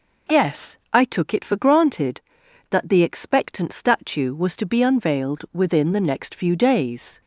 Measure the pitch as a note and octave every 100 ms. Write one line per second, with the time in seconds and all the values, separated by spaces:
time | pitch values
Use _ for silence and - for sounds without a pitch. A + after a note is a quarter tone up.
0 | _ _ - D4+ D#3+ - - - _ -
1 | B3+ - D#3 - - G3+ C4 D4+ D#4+ -
2 | C3+ C3 _ _ _ _ _ F#3 - F#3
3 | E3+ - - C4+ - - F3 - - -
4 | - - B2+ D3+ F3+ - F#3+ A#3+ B3 C4
5 | E3+ C#3 C3+ D3 - E3+ F#3 D#3+ D3+ G#3
6 | F#3 E3+ - - F3 F3 B3 A#3+ B2+ A#2+
7 | - -